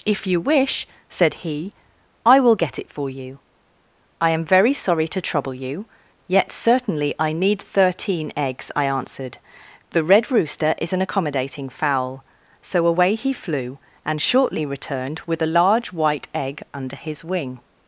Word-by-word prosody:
"'If 210 0 -1
you 180 -2 +1
wish,' 275 - +2 0.2
said - - +1
he, 160 +5 -5 0.5
'I 255 +3 +9
will 240 -4 +6
get 160 -10 -3
it - - -10
for 140 -2 -5
you.' 130 0 -11 0.8
"'I 165 - +3
am 165 0 -1
very 190 - +5
sorry 170 - +1
to 185 +4 -2
trouble 140 -5 -2
you, 135 - -7 0.4
yet 190 +1 +2
certainly 215 - +1
I 155 0 +1
need 195 +5 +1
thirteen 185 -5 0
eggs,' 135 -3 -2
I 145 - +2
answered. 135 -1 -4 0.5
"The 165 - +2
Red 205 - +5
Rooster 155 - +2
is 165 +2 -3
an 185 0 +1
accommodating 145 -8 -2
fowl, 135 -1 -2 0.4
so 170 -2 +1
away 180 +4 +4
he 270 +4 -2
flew, 140 - -5 0.3
and 155 0 -2
shortly 250 - +2
returned 140 +1 -5
with 165 0 -2
a 160 +1 0
large 200 +7 +4
white 155 -4 -1
egg 140 +2 -5
under 135 -1 -7
his 155 +2 -7
wing. 155 -8 -4
160 Hz, 160 wpm, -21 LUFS, 140-190 Hz, 0.8 s, I